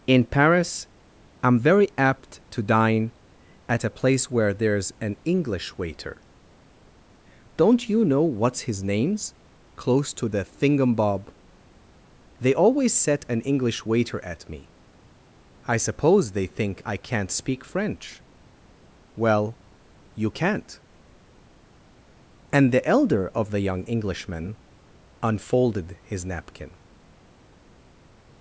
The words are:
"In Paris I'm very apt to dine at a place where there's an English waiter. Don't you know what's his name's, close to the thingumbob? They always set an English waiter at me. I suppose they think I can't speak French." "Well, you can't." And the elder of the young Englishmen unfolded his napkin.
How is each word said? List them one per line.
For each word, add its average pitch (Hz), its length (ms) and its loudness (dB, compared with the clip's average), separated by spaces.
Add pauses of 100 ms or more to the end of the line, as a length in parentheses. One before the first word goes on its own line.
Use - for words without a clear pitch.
"In 127 180 4
Paris 165 600 0 (560)
I'm 123 160 4
very 185 380 4
apt - 440 -2 (100)
to 113 120 -6
dine 110 500 2 (560)
at 117 140 0
a - 160 -6
place 131 320 0
where 110 240 2
there's 101 380 0 (100)
an 104 140 -4 (100)
English 156 520 -4
waiter. 78 460 -10 (1300)
Don't 240 340 4
you 220 140 2
know 143 180 4
what's 123 400 0
his 98 200 -4
name's, 110 520 -2 (420)
close 135 380 -2
to 120 140 -4
the 101 180 -2
thingumbob? 113 840 0 (1120)
They 131 140 2
always 240 400 2
set - 340 0
an 117 140 -2
English 127 420 -2
waiter 117 400 0
at 87 240 -12
me. 71 220 -16 (1000)
I 120 80 0
suppose 147 560 2
they 98 140 -2
think 101 400 -6
I 107 100 -4
can't 101 360 -4
speak - 340 -6
French." - 580 -8 (920)
"Well, 110 440 0 (540)
you 107 160 -4
can't." - 500 -4 (1700)
And 139 200 4
the 127 140 2
elder 165 420 2 (120)
of 101 100 -2
the 104 100 -2
young 92 260 -2
Englishmen 101 680 -6 (680)
unfolded 107 800 -2
his 92 220 -8
napkin. - 560 -12 (1600)